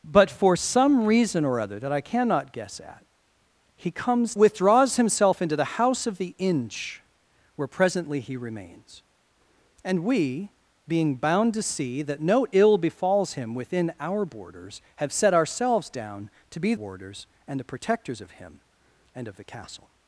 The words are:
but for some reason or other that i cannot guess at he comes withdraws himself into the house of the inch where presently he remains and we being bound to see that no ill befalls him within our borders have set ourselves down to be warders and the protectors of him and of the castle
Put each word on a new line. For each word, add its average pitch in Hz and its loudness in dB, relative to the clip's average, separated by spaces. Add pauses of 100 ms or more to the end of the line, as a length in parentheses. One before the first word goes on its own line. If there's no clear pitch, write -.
but 190 6
for 185 4
some 254 2
reason 214 2
or 127 0
other 101 -6
that 135 -6
i 143 -2
cannot 185 -2
guess 107 -12
at - -20 (720)
he - -8
comes 240 -2
withdraws 214 4
himself 208 2
into 151 0
the 143 -2
house 247 0
of 208 -6
the 180 -6
inch 151 -2 (540)
where 139 -4
presently 165 0
he 127 -10
remains 110 -14 (840)
and 185 -2
we 185 -2 (360)
being 156 0
bound 190 2
to 214 -4
see 135 -6
that 143 -6
no 214 2
ill 202 6
befalls 185 0
him 117 -6
within 165 -2
our 190 -4
borders 95 -14 (160)
have 143 -4
set 202 4
ourselves 208 0
down 104 -10 (200)
to 170 -12
be 208 0
warders 98 -10 (200)
and 135 -6
the 123 -10
protectors 135 -4
of 90 -18
him 90 -20 (540)
and 123 -10
of 101 -16
the 101 -20
castle - -18 (180)